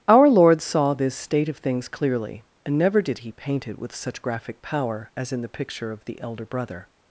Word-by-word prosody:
Our 250 +7 +10
Lord 170 - +8
saw 145 -3 +2
this 135 -2 -1
state 150 +2 0
of 155 -4 -5
things 125 -2 -3
clearly; 120 -6 -3 0.2
and 145 +1 0
never 195 +6 +4
did 135 - -4
He 115 -1 -12
paint 140 +2 -5
it 105 - -10
with 120 - -10
such 125 - -7
graphic 115 -1 -7
power 115 -7 -4
as 130 0 -6
in 125 -2 -3
the 120 - -6
picture 115 -4 -7
of 110 -1 -13
the" - - -10
elder 115 -2 -9
brother." 120 -8 -8
130 Hz, 220 wpm, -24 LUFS, 115-150 Hz, 0.2 s, Our